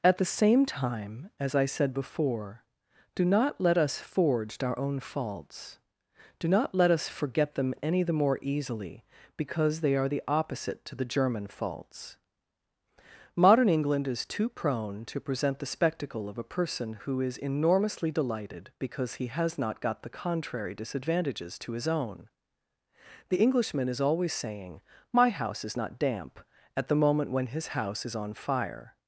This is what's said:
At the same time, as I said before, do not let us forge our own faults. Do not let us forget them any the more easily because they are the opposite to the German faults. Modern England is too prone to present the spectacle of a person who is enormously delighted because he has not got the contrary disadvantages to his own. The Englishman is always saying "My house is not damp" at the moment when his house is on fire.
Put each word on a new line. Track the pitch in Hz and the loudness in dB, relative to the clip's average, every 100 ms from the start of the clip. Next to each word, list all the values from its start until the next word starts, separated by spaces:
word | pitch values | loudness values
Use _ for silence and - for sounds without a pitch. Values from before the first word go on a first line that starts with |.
At | 185 185 | 4 4
the | |
same | 185 - 214 247 | 0 4 6 6
time, | 269 139 127 117 101 113 165 _ | 4 0 -2 -2 -6 -10 -12 _
as | 139 | -2
I | 139 | 0
said | 135 - 139 | 0 0 0
before, | 131 135 - 143 117 101 107 _ _ _ _ _ | 0 -6 -2 0 0 -6 -12 _ _ _ _ _
do | - | 0
not | 180 202 262 - | 4 4 2 2
let | 180 170 | 2 4
us | 147 - | 2 -2
forge | - - 160 120 110 - | -4 2 4 4 -2 -4
our | 127 123 | -2 -2
own | 139 139 | -2 -4
faults. | - 147 117 98 - - - - _ _ _ _ - _ | -4 -4 -4 -6 -10 -16 -18 -20 _ _ _ _ -20 _
Do | 165 | 2
not | 196 269 | 2 2
let | 185 175 | 4 4
us | 165 - | 4 0
forget | - 139 139 147 | -4 -2 0 0
them | - 131 - | 2 -2 0
any | 151 180 | 0 0
the | 170 | 2
more | 156 143 135 | 2 2 2
easily | 135 143 139 113 92 - _ - - - | -2 -2 -2 -6 -6 -12 _ -20 -18 -6
because | 147 - 156 160 | -4 2 0 2
they | 156 | 2
are | 139 135 | 2 2
the | 143 - | -2 0
opposite | 151 - - - - | 0 0 -4 -6 -8
to | - | -10
the | 120 | -6
German | 127 139 131 113 | -2 2 2 0
faults. | 101 - 101 82 - - - - _ _ _ _ _ _ _ _ - - - | -6 -4 -6 -6 -14 -18 -18 -20 _ _ _ _ _ _ _ _ -20 -20 -8
Modern | - 180 233 233 | 6 8 8 6
England | 156 143 143 135 | 4 2 0 0
is | 120 | -4
too | - - 226 | -6 -2 -2
prone | - 160 123 107 101 | 0 -2 0 -4 -8
to | 113 139 | -8 -8
present | - 131 139 135 | -4 -2 -2 -2
the | 131 | -8
spectacle | - 165 - 139 117 101 | 0 0 0 -8 -6 -6
of | 104 | -8
a | |
person | 113 - 170 - 113 | -6 -4 -2 -2 -6
who | 110 - 131 | -6 -4 -2
is | 131 123 | -2 -4
enormously | 139 143 160 190 208 - 160 | -4 2 4 4 2 -2 -2
delighted | 156 131 110 104 90 98 _ | 0 -2 -4 -6 -12 -14 _
because | 127 - 127 | -6 -4 -6
he | - 123 | -4 -6
has | 131 165 156 | -2 -2 -2
not | 113 - | -4 -2
got | 120 110 | -4 -4
the | - | -10
contrary | - 180 170 156 120 98 | -6 -4 -4 -4 -6 -6
disadvantages | 98 110 135 139 170 160 113 87 - | -6 -6 -4 0 0 0 -4 -10 -10
to | - | -8
his | 117 139 | -4 -2
own. | 160 117 92 - _ _ _ _ _ _ _ - - _ | -2 -2 -8 -18 _ _ _ _ _ _ _ -20 -20 _
The | 185 | 4
Englishman | 240 262 - 147 127 | 4 4 0 0 -2
is | 123 | 0
always | 139 165 175 | 2 2 0
saying | - 117 104 92 85 _ - _ | -2 -6 -8 -12 -14 _ -20 _
"My | 240 247 | 4 4
house | 190 110 - | 2 -4 -4
is | 214 | -6
not | 127 113 123 | -4 -6 0
damp" | 139 107 69 - - _ _ - | 0 0 -8 -16 -20 _ _ -6
at | 131 | 0
the | |
moment | 151 151 147 143 | 4 4 4 0
when | 131 127 | -2 -2
his | 147 - | -6 -6
house | 143 104 101 | -4 -4 -4
is | 123 | -6
on | 107 104 | -6 -6
fire. | 107 - 131 104 113 117 _ | -6 -2 -2 -2 -6 -16 _